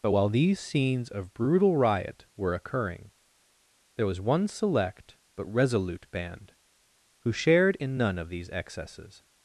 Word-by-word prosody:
But 105 Hz, -, +1 dB
while 100 Hz, 0 st, +4 dB
these 170 Hz, -, +3 dB
scenes 130 Hz, -4 st, -1 dB
of 100 Hz, -1 st, -10 dB
brutal 175 Hz, -, +4 dB
riot 110 Hz, -9 st, +1 dB
were -, -, -2 dB
occurring -, -, -5 dB, 0.8 s
there 110 Hz, -, 0 dB
was 95 Hz, -1 st, -3 dB
one 160 Hz, -, +2 dB
select 190 Hz, -, -2 dB, 0.2 s
but 95 Hz, -, -9 dB
resolute 100 Hz, -8 st, 0 dB
band 90 Hz, +3 st, -9 dB, 0.7 s
who 115 Hz, -, -1 dB
shared 175 Hz, -, +5 dB
in 135 Hz, -2 st, -5 dB
none 105 Hz, -8 st, 0 dB
of 85 Hz, -1 st, -7 dB
these 90 Hz, 0 st, -10 dB
excesses. -, -, -11 dB
115 Hz, 145 wpm, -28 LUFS, 95-145 Hz, 0.8 s, shared